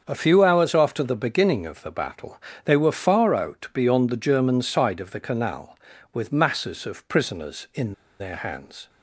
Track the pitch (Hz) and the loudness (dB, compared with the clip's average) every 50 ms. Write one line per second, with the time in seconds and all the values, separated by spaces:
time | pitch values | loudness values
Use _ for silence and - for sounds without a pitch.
0 | _ - 139 - - 156 175 196 196 185 175 175 170 147 - 160 151 139 - - | _ -8 -8 0 4 6 6 8 8 6 6 4 4 4 4 4 2 2 2 -4
1 | 139 120 123 107 117 117 - 180 196 196 151 101 85 80 78 - - 78 80 82 | -2 -2 -2 -2 -4 -2 0 2 2 2 2 -2 -4 -8 -12 -12 -14 -10 -8 -6
2 | 73 67 - - - - - _ - - - - _ - 147 147 151 156 - - | -8 -8 -8 -14 -16 -16 -16 _ -20 -20 -20 -8 _ 2 2 4 4 0 0 2
3 | - 185 190 220 233 214 156 101 85 78 - _ - - _ 131 123 120 123 127 | 2 2 4 4 4 2 2 0 -2 -4 -8 _ -18 -8 _ 0 2 2 4 4
4 | 127 120 123 113 - 143 139 135 127 127 127 123 123 - - 156 131 110 92 87 | 2 0 -2 -2 0 0 2 2 2 2 0 0 -2 -2 0 0 0 0 -2 -6
5 | 92 90 - 107 - - 127 113 117 104 73 65 - - - _ _ - - - | -10 -10 -12 -12 -8 -6 -4 -4 -4 -4 -6 -8 -14 -18 -20 _ _ -20 -20 -20
6 | _ _ _ 120 110 - 143 147 160 139 - - - 95 82 - - 113 95 - | _ _ _ -8 -6 -4 0 0 0 0 0 -6 -8 -10 -10 -10 -10 -12 -12 -12
7 | _ _ - 165 127 - 104 85 76 73 73 - - _ _ 151 127 107 98 _ | _ _ -2 -2 0 0 -8 -10 -10 -12 -12 -14 -18 _ _ -8 -6 -6 -8 _
8 | _ _ _ _ 98 92 85 85 - 101 76 67 69 - - - - _ _ _ | _ _ _ _ -12 -12 -10 -10 -10 -10 -10 -12 -14 -20 -20 -20 -20 _ _ _